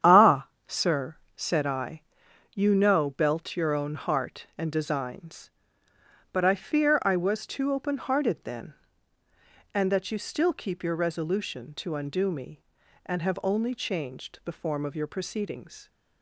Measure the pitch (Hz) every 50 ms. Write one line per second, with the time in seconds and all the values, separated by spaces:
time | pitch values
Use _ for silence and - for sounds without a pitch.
0 | - 170 180 202 226 185 143 131 - _ _ _ _ - - - - 185 156 139
1 | 131 139 160 _ _ _ _ - - - 180 156 143 143 135 131 127 - 160 156
2 | _ _ _ _ _ _ - _ _ _ _ 196 196 208 202 190 202 208 196 170
3 | 147 143 135 - 156 147 151 165 _ - - 175 165 156 147 147 143 147 151 -
4 | - - 156 139 127 - _ - - _ _ - 165 160 147 156 151 - 151 139
5 | 131 123 123 - - 160 - - - - _ _ _ _ _ _ _ _ _ _
6 | _ _ - _ _ _ - 190 175 185 196 185 - - - 302 302 294 302 285
7 | - 196 185 180 170 190 214 - - - - - 269 285 277 269 - 294 285 247
8 | - - 262 294 285 220 160 - _ - 123 117 - 156 - _ _ _ _ _
9 | _ _ _ _ _ _ _ _ _ _ - - _ _ _ 208 196 190 196 190
10 | 185 - 220 208 - - - - 311 359 - - - 202 175 - - 170 170 160
11 | 175 170 160 170 156 160 180 214 208 - - 135 117 139 151 - - 180 156 147
12 | 143 143 143 185 196 196 175 143 127 147 156 _ _ _ _ _ _ _ _ _
13 | _ - 180 175 156 190 180 - - 190 202 220 226 240 254 - - - 190 170
14 | 147 127 131 - - - - - _ 170 160 - - 160 151 143 147 143 143 156
15 | 151 - - 190 180 - - 214 208 160 127 123 113 - - - - _ _ _
16 | _ _ _ _